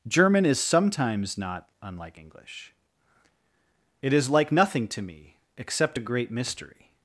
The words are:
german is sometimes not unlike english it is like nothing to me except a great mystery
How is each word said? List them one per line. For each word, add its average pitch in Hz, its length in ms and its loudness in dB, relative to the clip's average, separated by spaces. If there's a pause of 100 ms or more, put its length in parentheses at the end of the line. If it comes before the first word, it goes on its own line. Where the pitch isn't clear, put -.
german 190 380 4
is 139 140 2
sometimes 127 760 0
not 90 300 -8 (140)
unlike 85 380 -14
english - 580 -20 (1300)
it 135 120 0
is 139 160 2
like 147 240 4
nothing 156 360 2
to - 140 -8
me 78 340 -16 (200)
except 151 420 -2
a 131 40 -2
great 120 300 -4
mystery - 640 -10 (120)